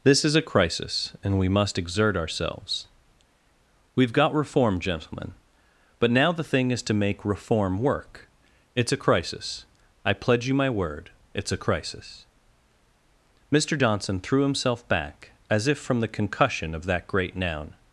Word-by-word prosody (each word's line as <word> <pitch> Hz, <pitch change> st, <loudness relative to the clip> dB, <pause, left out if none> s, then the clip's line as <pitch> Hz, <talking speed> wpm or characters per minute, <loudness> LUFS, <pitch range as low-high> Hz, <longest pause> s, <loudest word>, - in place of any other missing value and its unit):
This 140 Hz, +2 st, +7 dB
is 155 Hz, -, +3 dB
a 160 Hz, -, +6 dB
crisis, 90 Hz, -, 0 dB
and 100 Hz, -1 st, 0 dB
we 95 Hz, -1 st, +2 dB
must 100 Hz, +1 st, +2 dB
exert 95 Hz, +3 st, +1 dB
ourselves. 80 Hz, -1 st, -4 dB, 1.1 s
We've 125 Hz, -2 st, +3 dB
got 150 Hz, +1 st, +4 dB
Reform, 140 Hz, -, +2 dB
gentlemen, 85 Hz, -3 st, -6 dB, 0.6 s
but 120 Hz, -, +4 dB
now 135 Hz, +8 st, +5 dB
the 165 Hz, -2 st, -4 dB
thing 130 Hz, -3 st, +1 dB
is 120 Hz, -, -1 dB
to 115 Hz, -, 0 dB
make 100 Hz, -1 st, -1 dB
Reform 100 Hz, -1 st, 0 dB
work. -, -, -3 dB, 0.5 s
It's -, -, +1 dB
a -, -, -1 dB
crisis -, -, 0 dB, 0.4 s
I -, -, +3 dB
pledge 120 Hz, -1 st, +1 dB
you 135 Hz, -, +1 dB
my 135 Hz, -1 st, +2 dB
word 90 Hz, -10 st, -5 dB, 0.2 s
it's -, -, -4 dB
a -, -, -4 dB
crisis." -, -, -5 dB, 1.3 s
Mister 155 Hz, +2 st, +3 dB
Johnson 105 Hz, -, +1 dB
threw 135 Hz, +9 st, +2 dB
himself 130 Hz, -4 st, 0 dB
back 85 Hz, -11 st, -3 dB, 0.2 s
as 110 Hz, +2 st, +1 dB
if 150 Hz, -1 st, +3 dB
from 130 Hz, -4 st, -2 dB
the 110 Hz, -1 st, -3 dB
concussion 90 Hz, -5 st, 0 dB
of 80 Hz, +1 st, -9 dB
that 90 Hz, -2 st, -2 dB
great 95 Hz, -2 st, -1 dB
noun. 85 Hz, -5 st, -5 dB
110 Hz, 155 wpm, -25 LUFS, 95-135 Hz, 1.3 s, This